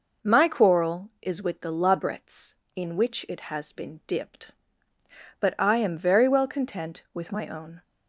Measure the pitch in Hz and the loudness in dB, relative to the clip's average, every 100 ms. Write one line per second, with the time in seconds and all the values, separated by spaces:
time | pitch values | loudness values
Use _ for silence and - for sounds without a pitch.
0 | _ _ 208 233 330 - 202 175 165 175 | _ _ 2 4 4 4 6 6 0 -4
1 | 202 _ 190 170 185 170 165 165 180 190 | -12 _ -6 -4 -6 -6 -6 0 2 2
2 | - - - - - - _ - 175 170 | 0 -6 -10 -6 -6 -8 _ -8 -6 -2
3 | 240 - - 170 - 151 151 - - 156 | -2 -2 -8 -10 -8 -8 -8 -10 -12 -12
4 | - 170 104 _ - _ _ _ _ _ | -4 -4 -4 _ -20 _ _ _ _ _
5 | _ - - _ 196 - 196 233 208 165 | _ -20 -20 _ -2 2 2 2 0 0
6 | 180 196 262 269 269 285 262 196 160 165 | 4 6 6 4 2 -2 -4 -4 -8 -10
7 | _ 175 165 202 160 160 160 165 _ _ | _ -10 -6 -6 -6 -10 -12 -18 _ _